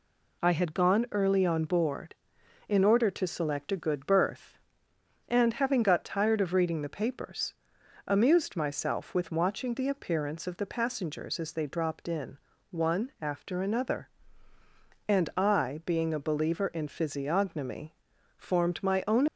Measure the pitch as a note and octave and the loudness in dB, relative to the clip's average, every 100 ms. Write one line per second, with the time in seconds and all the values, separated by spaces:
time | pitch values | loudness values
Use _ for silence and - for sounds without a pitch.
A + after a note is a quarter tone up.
0 | _ _ _ _ F3 D#3+ E3+ E3+ F3+ G#3 | _ _ _ _ 0 2 0 2 4 4
1 | A#3+ G#3 G3 G3 F3+ E3 D#3+ F3 D#3+ C#3 | 2 0 2 2 2 0 2 2 2 -2
2 | - - _ _ _ _ - G3+ G3 A#3 | -10 -18 _ _ _ _ -2 2 4 4
3 | A3 - F3+ - D#3 C#3+ - F#3+ D#3 C#3+ | 2 0 -4 -2 -2 -2 -4 -4 -2 -4
4 | C#3+ G3 D3 - - _ _ _ _ _ | 2 2 2 -2 -20 _ _ _ _ _
5 | _ _ _ A#3+ A#3 A3 C4+ C4 G#3+ F3 | _ _ _ 2 2 2 0 2 4 2
6 | - G3+ G#3+ A3 F3+ F#3 F3 E3 D3 - | 0 -2 0 2 2 2 2 0 -4 -4
7 | A3+ - - - - _ _ _ _ - | -4 -4 -10 -8 -8 _ _ _ _ -20
8 | - G3+ B3 E4+ - F3+ D3 - D3 A2+ | 0 2 6 4 2 -4 -2 -2 -2 -2
9 | - F3+ F3 D#3+ F3+ - B3 A#3 C4 C#4 | 0 -2 0 0 0 -2 -6 -2 -4 -4
10 | - E3 D3 D#3+ - F3 G3+ - A#3+ - | -2 -2 -2 -4 -8 -6 -6 -2 -4 -2
11 | E3+ - - - D#3+ - D3 E3+ D#3+ - | -6 -6 -8 -6 -6 -4 -4 -2 -2 -4
12 | - E3 C3 C3+ _ _ _ E3 D#3+ F3 | -6 -4 -6 -12 _ _ _ -2 0 0
13 | B3+ _ D3+ C#3+ - F3+ G3 A3+ B3+ A2 | -2 _ -6 -6 -6 -4 -2 -2 -2 -4
14 | - _ - - - - - - _ _ | -6 _ -20 -20 -20 -20 -20 -20 _ _
15 | - G3 E3+ - G3+ G3 B2+ D3+ E3+ E3 | 0 0 2 0 2 2 0 -4 -2 0
16 | E3 D#3 D#3 D3+ D#3 E3 G3 E3 D3+ - | 0 -2 -2 0 0 0 -2 -2 -6 -4
17 | D#3 C#3+ C#3 F3+ G3 D#3 C3 - D#3 _ | -4 -2 -2 0 0 -4 -6 -6 -10 _
18 | _ _ _ _ - F3+ F3 F3 F#3+ F#3+ | _ _ _ _ -2 0 2 0 0 0
19 | - A3+ D4 | 2 2 2